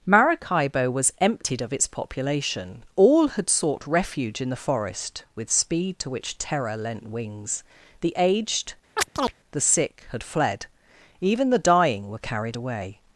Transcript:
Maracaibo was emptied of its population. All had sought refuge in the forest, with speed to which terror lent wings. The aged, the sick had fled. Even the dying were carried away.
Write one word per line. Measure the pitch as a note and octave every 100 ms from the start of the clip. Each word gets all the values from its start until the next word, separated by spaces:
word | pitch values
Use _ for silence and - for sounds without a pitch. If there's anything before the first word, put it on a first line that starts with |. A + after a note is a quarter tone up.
Maracaibo | - G#3 C#4 E4 - F3 C#3 C3+ B2+
was | C3 C3 -
emptied | G3 A3+ - B2
of | A#2
its | C#3
population. | - - - - C3+ D3 - G#2+ F#2 F#2 -
All | - G3+ D#4 D4+
had | - F3+
sought | - D#3+ -
refuge | C#3+ E3+ F#3+ - A#2 -
in | B2+
the |
forest, | B2+ - B2+ G2+ - - - -
with | - A2+
speed | - - E3+ F#3 F3+
to | -
which | E3 - -
terror | - D3+ A#2
lent | A2 A2 A2+ A2
wings. | A2+ A2 G#2 G#2 - - - - -
The | E3+ -
aged, | F3+ G#3 A3 - - - _ - - - C4+ _ _
the | D3
sick | - - C#3+ - -
had | A#2
fled. | - D#3+ B2+ E2+ - _ _ - - _
Even | F#3 A3+ C4+
the | B3
dying | F3+ F3 E3 G2+ G2+
were | G#2+
carried | - A2 A2+
away. | A#2 B2+ A2+ F#2+ G#2 _